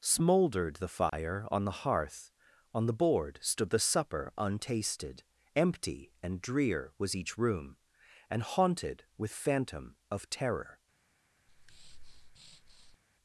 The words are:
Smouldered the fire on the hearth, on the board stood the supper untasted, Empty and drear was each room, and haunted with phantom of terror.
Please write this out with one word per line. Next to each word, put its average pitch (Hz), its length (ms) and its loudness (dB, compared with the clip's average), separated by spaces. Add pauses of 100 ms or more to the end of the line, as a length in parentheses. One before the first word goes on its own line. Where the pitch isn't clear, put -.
Smouldered 147 720 4
the 92 100 -4
fire 85 640 -2
on 101 140 2
the 101 60 0 (140)
hearth, 87 460 0 (420)
on 113 140 2
the 120 60 2
board 110 480 2
stood - 280 0
the 110 100 4
supper 95 580 0
untasted, 101 880 -2 (320)
Empty 143 560 0 (120)
and 90 180 -4
drear 110 560 0
was 98 180 -2
each 90 220 -6
room, 90 400 0 (520)
and 117 120 0
haunted 175 640 0 (120)
with 107 140 -4
phantom 85 680 -2 (120)
of 101 200 -6
terror. - 520 -4 (2500)